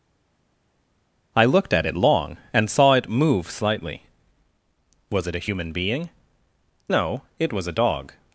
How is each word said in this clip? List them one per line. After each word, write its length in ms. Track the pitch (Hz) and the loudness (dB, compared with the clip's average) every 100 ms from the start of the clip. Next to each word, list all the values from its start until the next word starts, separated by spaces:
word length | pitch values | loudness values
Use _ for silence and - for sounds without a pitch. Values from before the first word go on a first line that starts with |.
| _ _ _ _ _ _ _ _ _ _ _ _ _ 113 | _ _ _ _ _ _ _ _ _ _ _ _ _ 2
I 100 | 117 | 4
looked 280 | 175 - | 4 2
at 140 | 87 78 | 0 0
it 80 | 80 | 0
long, 420 | 123 110 76 80 - | 2 2 -2 -12 -2
and 160 | 113 107 | -2 0
saw 240 | - 139 | 4 6
it 160 | 131 - | 4 2
move 400 | 113 160 104 80 | 0 2 0 -2
slightly. 560 | - 107 107 82 - _ _ _ _ _ _ _ _ _ _ _ | -4 -4 -4 -8 -12 _ _ _ _ _ _ _ _ _ _ _
Was 160 | 101 87 | -4 -2
it 100 | 85 | -6
a 100 | |
human 280 | 104 98 82 | -6 -6 -6
being? 380 | 82 92 131 170 _ _ _ _ _ _ _ - | -4 -4 -4 -8 _ _ _ _ _ _ _ -2
No, 320 | 170 85 120 _ _ | 0 0 -6 _ _
it 140 | 160 | -4
was 160 | 101 87 | -2 -4
a 80 | 85 | 0
dog. 360 | 117 73 69 - _ | 0 0 -8 -20 _